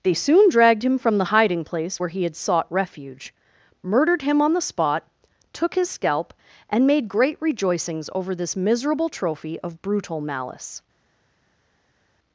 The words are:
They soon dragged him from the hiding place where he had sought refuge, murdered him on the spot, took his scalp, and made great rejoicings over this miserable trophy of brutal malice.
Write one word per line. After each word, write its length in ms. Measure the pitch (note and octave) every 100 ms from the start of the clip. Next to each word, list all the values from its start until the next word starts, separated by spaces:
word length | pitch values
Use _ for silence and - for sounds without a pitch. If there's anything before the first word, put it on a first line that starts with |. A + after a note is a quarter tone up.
They 100 | F#4+
soon 360 | - - E4+ G#4
dragged 340 | A#3 A#3 A3
him 140 | B3+ C4
from 200 | A#3 G#3
the 80 |
hiding 380 | F#3 G#3+ A3 E3+
place 380 | D#3+ E3 E3 -
where 100 | F3
he 140 | F#3
had 140 | E3+ D#3+
sought 300 | - E3+ -
refuge, 640 | F3 F#3 - C#3 C3 - _ _ _ _ _
murdered 380 | F3+ A3 D#4 F4
him 200 | C#4+ D4
on 120 | D4
the 80 | F4
spot, 420 | - - D#3 D#3 _ _ _ _ _
took 220 | - E4+
his 160 | F#4 F4+
scalp, 440 | - F3 D3 F3 - _ - _
and 180 | A#3 C4+
made 220 | D4 A3
great 280 | G#3 C4+ -
rejoicings 680 | D#4+ B3+ F#3+ F3 - D#3+ D3+
over 220 | F#3+ F3+
this 220 | F3 F3 G3
miserable 520 | F#3 A#3 C#4 D4+ E4
trophy 500 | - F3 D3+ D#3 E3
of 200 | F3 E3
brutal 400 | G3 G#3 F#3+ D#3+
malice. 600 | D3 C3+ B2+ - - - _ _ _ _ _ _ _ _ _ _ _ _ _ _ _